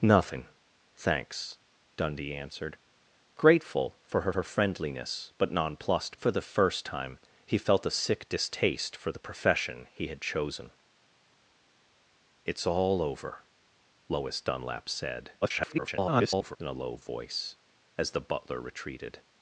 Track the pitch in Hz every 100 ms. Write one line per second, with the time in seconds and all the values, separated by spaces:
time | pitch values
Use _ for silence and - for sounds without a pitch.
0 | 107 101 - 65 - _ _ _ _ -
1 | - 71 - - - - _ _ _ -
2 | 80 71 71 71 69 - 80 - _ _
3 | _ _ _ - 156 165 - - 64 -
4 | _ 98 92 90 85 - 101 90 78 65
5 | 62 - - _ 95 87 78 76 - 87
6 | - - 123 95 - - 92 - - 71
7 | 65 65 _ _ - 104 - 98 80 -
8 | - 107 - 87 - - 101 69 - -
9 | 85 - - - - 82 - 62 64 -
10 | 78 76 - 78 73 - - _ _ _
11 | _ _ _ _ _ _ _ _ _ _
12 | _ _ _ _ - - 90 87 92 95
13 | 76 65 69 - - _ _ _ _ _
14 | - 78 65 - - 64 64 58 - -
15 | 67 60 65 - - - - - - -
16 | 95 135 104 95 - - 78 65 64 60
17 | - 60 60 - - - _ _ _ -
18 | 80 - 71 69 - 64 62 - 76 64
19 | 60 - _ _